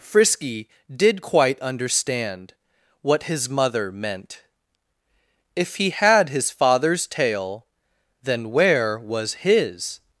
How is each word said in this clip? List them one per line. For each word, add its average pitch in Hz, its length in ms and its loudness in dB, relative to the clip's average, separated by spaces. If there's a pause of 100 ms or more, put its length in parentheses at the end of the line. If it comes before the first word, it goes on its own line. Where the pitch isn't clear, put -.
Frisky 135 640 2 (260)
did 190 280 2
quite 135 400 2
understand 120 920 -4 (480)
what 147 220 2
his 139 260 -4
mother 120 420 -2
meant. 101 520 -10 (1120)
If 180 220 -4
he 190 140 0
had 208 380 4
his 131 220 -2
father's 139 560 2
tail, 107 580 -4 (560)
then 117 300 -4
where 123 480 2
was 110 360 -6
his? 156 680 -2 (180)